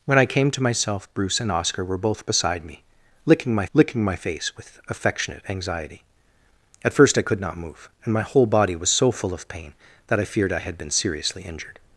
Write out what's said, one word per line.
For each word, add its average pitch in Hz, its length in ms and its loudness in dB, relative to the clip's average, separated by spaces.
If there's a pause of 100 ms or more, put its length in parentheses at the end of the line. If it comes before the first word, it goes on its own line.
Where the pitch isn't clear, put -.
"When 139 120 4
I 131 80 8
came 139 260 2
to 131 120 -4
myself, 113 500 -2
Bruce 95 260 -2
and 113 120 -2
Oscar 87 340 -2
were 92 120 -2
both 104 280 -2
beside 87 400 -2
me, 78 160 -18 (440)
licking 147 280 4
my 101 200 0
licking 143 300 4
my 95 120 2
face - 420 -6
with - 160 -20 (160)
affectionate - 640 -4
anxiety. 87 540 -8 (800)
At - 120 -2
first 135 240 6
I 101 100 -2
could 104 120 -2
not 85 180 -6
move, 82 320 -12 (160)
and 113 80 0
my 110 80 0
whole 127 240 4
body 104 300 2
was 85 140 -2
so 127 220 4
full 92 220 -4
of - 140 -12
pain 80 260 -14 (320)
that 110 140 0
I 101 40 -2
feared 95 300 0
I 85 60 -2
had 85 180 -10
been 78 120 -10
seriously 80 520 -4
injured. 82 380 -14 (160)